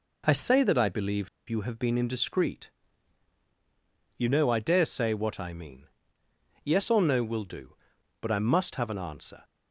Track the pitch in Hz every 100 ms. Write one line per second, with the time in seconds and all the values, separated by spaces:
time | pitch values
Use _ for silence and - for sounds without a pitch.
0 | _ _ - 143 - 262 226 135 104 101
1 | 98 101 98 _ - 113 101 113 120 120
2 | 123 127 - - 160 - - _ _ _
3 | _ _ _ _ _ _ _ _ _ _
4 | _ _ 120 143 139 117 110 180 160 -
5 | 117 107 107 - 87 85 78 65 69 _
6 | _ _ _ _ _ _ - 175 196 226
7 | 165 127 113 113 95 76 67 _ _ _
8 | _ _ - 101 110 165 185 - 113 101
9 | 85 76 - - - _ _